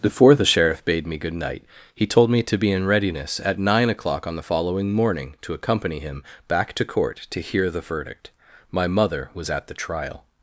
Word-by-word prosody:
Before 125 +6 +8
the 145 - +2
sheriff 80 -1 +4
bade 80 -2 0
me 80 -2 -6
good 80 +2 -6
night 80 -6 -6 0.3
he 105 - -1
told 120 +3 +6
me 120 -1 +4
to 110 -2 0
be 105 -1 +2
in 95 0 -1
readiness 95 -8 0
at 100 0 -1
nine 105 +4 +4
o'clock 115 - -3
on 85 - -6
the 80 - -7
following 90 +5 -2
morning 90 - -1
to - - -7
accompany 80 -2 -2
him 70 -1 -11 0.2
back - - -1
to - - 0
court - - -3
to - - -5
hear 95 -2 -1
the 85 0 -6
verdict. 75 -6 -9 0.4
My 90 +1 0
mother 105 +4 0
was - - -7
at - - -4
the - - -12
trial. - - -7
95 Hz, 215 wpm, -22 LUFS, 80-105 Hz, 0.4 s, Before